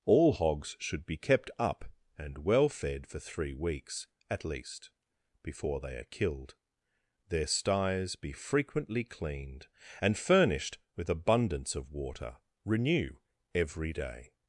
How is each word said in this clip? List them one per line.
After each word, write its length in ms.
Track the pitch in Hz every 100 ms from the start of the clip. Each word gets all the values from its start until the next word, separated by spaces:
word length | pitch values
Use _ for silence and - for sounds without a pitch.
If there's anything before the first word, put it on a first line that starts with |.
All 280 | - 120 165
hogs 460 | - 80 73 - -
should 260 | - 78
be 120 | 78 82
kept 340 | - 131 - -
up 260 | 117 - - - _ -
and 220 | 73 67
well 300 | 78 120 147
fed 380 | - 71 69 65
for 120 | 73
three 340 | - - 73
weeks, 540 | 67 85 71 - - - _ _
at 160 | 104
least, 460 | 87 69 - - - _ _ _ _ _
before 360 | - - 78 69
they 180 | 64 62
are 80 |
killed; 500 | 57 - 95 69 67 - _ _ _ _ _ _ _
their 180 | 82 76
styes 680 | - - 98 95 95 92
be 160 | - 73
frequently 720 | 71 - 143 143 151 143 113
cleaned, 640 | 117 - 80 71 67 65 - _ - -
and 160 | 101 107
furnished 640 | - 190 151 69 - - _
with 140 | - 104
abundance 640 | 82 82 117 113 73 67
of 160 | 73 67
water, 460 | 73 67 - 62 - _ _
renew 520 | 101 110 127 170 71 - _ _ _
every 400 | 87 80 82 80
day. 380 | 76 67 60 58 _